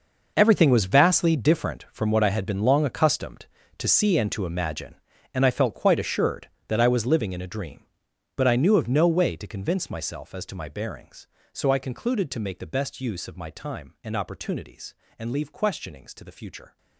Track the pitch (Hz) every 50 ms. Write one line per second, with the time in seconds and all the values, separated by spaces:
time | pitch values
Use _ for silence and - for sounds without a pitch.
0 | _ _ _ _ _ _ _ - 202 226 202 - 165 143 123 117 95 92 104 135
1 | 160 185 175 - - 165 165 135 101 143 165 - - 85 67 - - _ _ -
2 | 107 107 107 110 107 101 98 110 98 101 98 95 104 123 139 151 156 131 - -
3 | 156 151 - - - 67 57 - - _ _ _ _ _ _ - - 107 - -
4 | 208 208 185 135 107 104 - - 95 85 85 87 87 80 78 - 69 60 - _
5 | _ _ _ _ _ _ - 131 135 131 - - 135 117 - - - 196 175 113
6 | 95 - - - 180 107 69 - - - _ _ _ - 107 110 117 123 123 120
7 | 107 123 156 156 110 95 92 87 90 90 - 110 92 76 69 - _ _ _ _
8 | _ _ _ _ _ _ _ - 131 127 120 123 143 190 220 175 113 110 131 147
9 | 170 175 160 175 175 110 82 78 - - - 98 95 135 185 190 - - 98 82
10 | - - - 73 73 _ - 95 90 - 101 90 78 73 73 101 110 110 73 62
11 | 53 _ - - - _ _ _ _ _ _ - - 139 135 135 - 135 120 -
12 | - 240 254 214 180 135 - 123 104 98 92 _ - 78 - 131 143 - - -
13 | 131 120 98 87 - - 82 90 85 82 - - - 147 131 85 71 69 _ _
14 | - 110 107 107 95 - 98 - - - 180 117 82 - - _ - - _ _
15 | _ _ _ _ 113 117 123 147 151 - - - - 208 170 - - 92 76 67
16 | 62 - - - - 90 - - 110 95 - - 64 - _ _ _ _ _